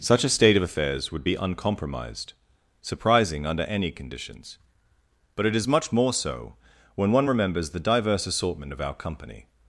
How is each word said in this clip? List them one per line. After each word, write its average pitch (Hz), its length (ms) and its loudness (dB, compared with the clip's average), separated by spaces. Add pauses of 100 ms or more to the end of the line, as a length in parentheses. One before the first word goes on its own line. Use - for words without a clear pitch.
Such 123 200 4
a 139 60 0
state 107 280 6
of 98 60 6
affairs 71 500 -2
would 73 140 -8
be 87 140 0
uncompromised 82 1000 -6 (480)
surprising 92 640 2
under 80 160 -2
any 98 280 -2
conditions, 60 680 -14 (760)
but 104 120 0
it 110 80 2
is 110 120 2
much 147 240 2
more 123 220 2
so 60 400 -6 (420)
when 101 180 2
one 139 160 4
remembers 95 440 0
the 87 180 -4
diverse 107 380 2
assortment 82 460 -4
of 69 80 -10
our 69 120 -4
company. 58 520 -12 (240)